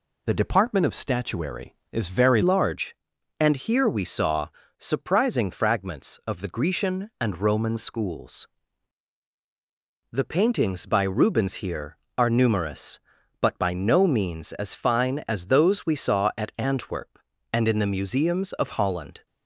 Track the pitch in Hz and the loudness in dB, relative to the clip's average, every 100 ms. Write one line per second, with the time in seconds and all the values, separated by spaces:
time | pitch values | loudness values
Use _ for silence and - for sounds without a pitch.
0 | _ _ - 98 101 185 233 196 151 - | _ _ -4 -2 2 2 2 2 0 0
1 | - 123 - 85 76 60 - _ _ - | -2 -2 -2 -6 -6 -8 -12 _ _ -4
2 | 98 92 127 117 175 190 110 80 - - | -2 4 6 6 4 2 0 -2 -8 -10
3 | _ _ _ _ 151 143 - 240 262 117 | _ _ _ _ 2 2 0 0 2 0
4 | 90 - 87 76 73 _ _ _ - 147 | -2 0 0 0 -4 _ _ _ -2 -2
5 | - 196 262 139 98 - 107 113 95 76 | 2 2 2 0 -2 0 0 0 -4 -6
6 | - - - 90 98 - 165 180 190 185 | -8 -6 -6 -6 -6 -2 -2 0 -2 -4
7 | 202 _ 113 87 104 107 113 113 - 117 | -8 _ -4 0 0 0 0 -2 -4 -2
8 | 101 73 62 - - _ _ _ _ _ | -4 -4 -8 -10 -10 _ _ _ _ _
9 | _ _ _ _ _ _ _ _ _ _ | _ _ _ _ _ _ _ _ _ _
10 | _ 117 131 165 226 226 104 90 - 101 | _ -6 -2 0 0 2 0 0 0 0
11 | 98 95 208 143 95 - 95 80 76 _ | 2 2 4 4 0 -2 -4 -6 -8 _
12 | _ - 120 120 127 101 80 - - - | _ 0 2 4 4 2 -2 -6 -8 -8
13 | _ _ _ _ 107 - 90 90 101 156 | _ _ _ _ -2 0 -2 0 2 4
14 | 190 123 92 80 78 - 104 - 127 117 | 4 2 0 -4 -8 -6 -4 -2 0 0
15 | 127 139 - 104 87 135 170 202 - 151 | 0 -4 -4 -4 2 4 4 2 0 0
16 | - 101 101 - 107 - 135 135 - 76 | 2 2 0 -2 -6 -4 -2 -2 -4 -8
17 | - _ _ _ _ 117 113 107 101 98 | -8 _ _ _ _ 0 2 2 0 0
18 | 98 127 165 175 190 - 135 - 101 87 | -2 0 0 -2 -4 -2 -4 0 0 -2
19 | 73 - _ _ | -8 -18 _ _